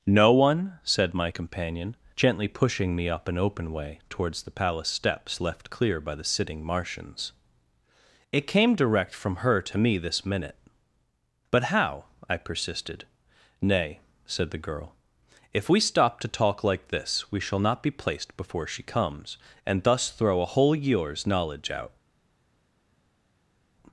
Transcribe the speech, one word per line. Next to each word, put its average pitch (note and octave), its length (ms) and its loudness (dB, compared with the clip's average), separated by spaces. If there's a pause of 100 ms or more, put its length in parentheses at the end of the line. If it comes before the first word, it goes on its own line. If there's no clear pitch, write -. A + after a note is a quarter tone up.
"No G#2 280 8
one," D#3+ 480 4
said F2+ 320 0
my F2 160 0
companion, E2+ 720 -6 (180)
gently A2 320 2
pushing F#2+ 480 0
me E2+ 140 -2
up E2 180 -4
an F2 100 -2
open F2 360 -2
way D2+ 260 -8 (100)
towards E2+ 340 -4
the - 80 -14
palace E2+ 360 -4
steps - 540 -4
left E2+ 300 -6
clear G2+ 280 0
by D2+ 160 -6
the D2 80 -12
sitting D#2 400 -4
Martians. - 720 -8 (1000)
"It C#3+ 160 0
came A3 300 4
direct A2 360 2
from F#2+ 240 -4
her A2+ 260 2
to - 140 -6
me A2 200 4
this E2+ 280 -4
minute." F#2 320 -4 (920)
"But B2 140 4
how?" A2 400 -2 (240)
I F2+ 80 0
persisted. - 680 -8 (540)
"Nay," F#2 380 2 (260)
said E2+ 260 -2
the D#2 140 -10
girl, D#2 300 -8 (580)
"if - 160 -2
we G3+ 120 6
stop - 400 2
to A2+ 80 -6
talk G#2 340 0
like F#2+ 240 0
this - 420 -4
we G2+ 120 -4
shall G2 180 -4
not A2 240 0
be D3 80 0
placed - 460 -8
before E2 300 -8
she - 160 -12
comes, D#2 540 -4 (280)
and G2 180 0
thus B2 280 2
throw F#2+ 300 2
a F2 100 -2
whole C#3+ 260 4
year's G2 500 -2
knowledge E2+ 440 -2
out." B1+ 200 -8 (2000)